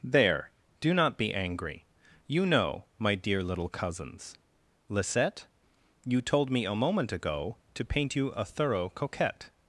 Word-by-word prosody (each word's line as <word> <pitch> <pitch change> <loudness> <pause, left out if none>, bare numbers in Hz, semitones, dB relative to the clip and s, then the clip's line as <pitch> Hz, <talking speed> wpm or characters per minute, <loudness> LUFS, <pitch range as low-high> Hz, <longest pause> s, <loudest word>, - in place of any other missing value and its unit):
"There, - - +5 0.3
do 160 +2 +3
not 160 -4 +4
be 110 -2 +1
angry! 90 -3 -4 0.4
you 175 +7 +2
know, 145 - +3
My 105 -2 +3
dear 95 0 0
little 90 -1 -3
cousins 90 -1 -7 0.5
Lisette, - - 0 0.6
You 125 0 +2
told 145 +2 +2
me 125 -3 +2
a 105 - -1
moment 105 - +1
ago 75 -1 -4 0.2
To - - -4
paint 145 -1 -1
you 135 -1 +2
a - - -3
thorough 95 -12 -1
Coquette!" - - -3
115 Hz, 150 wpm, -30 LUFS, 90-145 Hz, 0.6 s, There